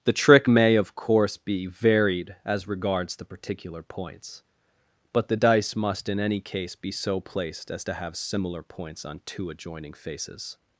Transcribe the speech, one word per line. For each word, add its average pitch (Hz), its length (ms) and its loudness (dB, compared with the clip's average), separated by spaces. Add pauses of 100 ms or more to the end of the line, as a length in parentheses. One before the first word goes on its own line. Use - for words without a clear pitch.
The 120 100 2
trick 139 360 8
may, 113 280 6
of 104 200 0
course, 107 400 2
be 95 300 -6
varied 98 680 2 (100)
as 101 240 -4
regards 95 480 -4
the - 80 -14
particular 90 560 -10
points, - 640 -14 (680)
but 117 160 0
the 113 80 0
dice 113 420 2
must, 104 320 -4
in 101 120 -2
any 104 200 -2
case, 92 360 -8
be 95 160 -10
so 95 280 -4
placed 87 520 -8
as 87 120 -10
to 92 100 -6
have 85 240 -10
similar 87 440 -6
points 80 440 -14
on 73 200 -12
two 90 240 -10
adjoining 78 440 -12
faces. - 640 -14 (220)